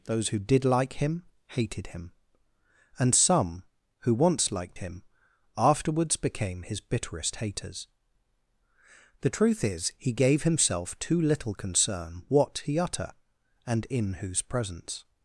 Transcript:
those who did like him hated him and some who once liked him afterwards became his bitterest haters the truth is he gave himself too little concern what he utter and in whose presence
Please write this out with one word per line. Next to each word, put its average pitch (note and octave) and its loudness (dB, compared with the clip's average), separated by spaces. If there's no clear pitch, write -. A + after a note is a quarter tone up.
those A2+ 0
who A2 0
did B2+ 4
like B2+ 2
him D#3 -2
hated G#2+ -4
him E2+ -12
and B2+ 4
some F#2 2
who A#2+ 2
once D3 2
liked F2+ -8
him F2 -10
afterwards D#3 2
became F#2 -4
his G#2 -6
bitterest - -6
haters F#2+ -8
the C#3 2
truth A3 2
is F2+ -2
he B2 -2
gave C3+ 4
himself G#2 0
too E3+ 0
little D3 0
concern F2+ -4
what C#3 2
he D3 0
utter - -4
and A2+ 0
in G#2+ -2
whose F#2 -4
presence - -8